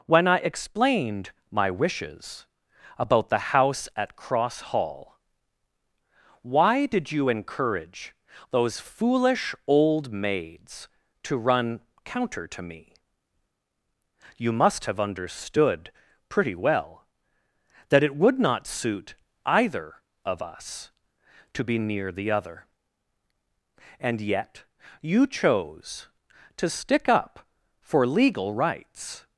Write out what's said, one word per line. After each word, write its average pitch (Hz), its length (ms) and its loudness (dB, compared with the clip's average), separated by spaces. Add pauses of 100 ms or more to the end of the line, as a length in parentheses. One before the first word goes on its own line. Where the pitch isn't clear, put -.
"When 165 200 6
I 180 100 6
explained 160 920 -2 (200)
my 101 180 2
wishes 92 800 -6 (500)
about 113 320 2
the - 240 0
house 135 420 4
at 104 200 -6
Cross 120 460 -2 (100)
Hall, 73 480 -4 (1200)
why 190 460 2
did 175 240 -2
you 143 180 2
encourage 104 880 -4 (340)
those 120 300 0
foolish 254 760 0 (140)
old 151 440 4
maids 98 760 -6 (340)
to - 160 -4
run 117 440 0 (220)
counter 233 440 -6
to - 160 -12
me. 82 320 -14 (1400)
You 117 160 -2
must 139 340 2
have 104 180 -4
understood 95 920 -2 (380)
pretty - 260 0
well 87 500 -2 (840)
that 143 160 6
it 139 100 -4
would 240 240 4
not 135 260 0
suit - 500 -6 (300)
either 139 500 0 (300)
of 92 160 -4
us - 500 -14 (640)
to 123 100 -4
be 117 120 0
near 104 360 -2
the 101 180 -4
other, 90 360 -4 (1300)
and 117 220 -4
yet 104 420 -4 (380)
you 214 260 2
chose 92 800 -2 (480)
to - 140 -2
stick - 400 0
up - 360 0 (360)
for 131 260 2
legal 139 460 0
rights." - 720 -6 (120)